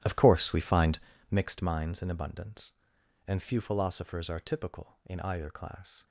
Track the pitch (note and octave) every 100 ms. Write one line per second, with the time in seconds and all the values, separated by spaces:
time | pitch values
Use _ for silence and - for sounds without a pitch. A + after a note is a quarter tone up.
0 | - - G2+ D#2+ - D2+ - F2+ D#2+ D#2
1 | - _ _ G2 - - F2+ D#2+ D#2+ -
2 | F#2 E2+ D#2+ - G2+ G#2+ - _ _ _
3 | _ _ - G2 - A#2+ - G2+ F#2+ -
4 | F2 E2+ E2 E2 - D#3 F#2 - - _
5 | - F2+ F#2+ F2+ D2+ - - - F2+ -
6 | _